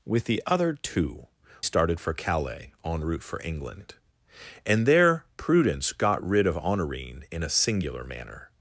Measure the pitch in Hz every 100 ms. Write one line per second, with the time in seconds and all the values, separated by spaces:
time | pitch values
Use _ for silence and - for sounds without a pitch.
0 | - 113 - 113 - 180 170 147 - 98
1 | 73 - - _ _ - - - 85 82
2 | - 82 - 82 67 60 - _ 82 80
3 | 80 82 - - 73 80 64 98 - -
4 | _ _ _ - - - - 107 113 165
5 | 175 165 _ - - 175 123 69 - -
6 | 104 104 90 101 95 78 87 101 76 65
7 | 64 60 - 82 76 - - 104 76 62
8 | 62 60 57 53 - _